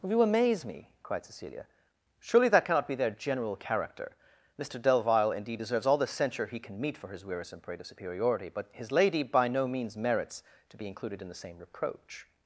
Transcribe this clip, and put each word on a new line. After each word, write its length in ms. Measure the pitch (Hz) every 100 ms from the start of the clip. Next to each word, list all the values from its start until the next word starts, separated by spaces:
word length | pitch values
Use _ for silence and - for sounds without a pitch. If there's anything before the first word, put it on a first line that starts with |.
"You 200 | 190 226
amaze 420 | 220 220 247 202
me!" 240 | 131 73 - _
cried 200 | - 92
Cecilia; 440 | - - 78 58 - _ _ _ _ _
"surely 300 | - 226 247
that 160 | 196
cannot 220 | - 160 135
be 80 |
their 160 | 131 120
general 480 | 107 143 131 110 98
character? 580 | - 110 82 - - - _ _ _ -
Mister 220 | 143 123
Delvile, 540 | 131 127 110 113 107
indeed, 260 | 92 104 113
deserves 300 | 110 117 123
all 100 | 143
the 100 | 131
censure 380 | - 139 -
he 140 | 104 120
can 200 | - 98
meet 200 | 147 -
for 80 | 95
his 180 | 95
wearisome 360 | 95 87 85 87
parade 200 | - 87
of 60 | -
superiority; 640 | - 92 90 120 107 92
but 160 | 101 -
his 200 | - 113
lady 320 | 147 196 160
by 240 | 123 127 120
no 200 | 131 127
means 300 | 131 113 101
merits 460 | 120 110 82 - _ - _
to 80 | -
be 100 | 104
included 360 | 95 113 101
in 60 | 92
the 60 |
same 220 | 87 92 85
reproach. 680 | 85 - - - _ - - _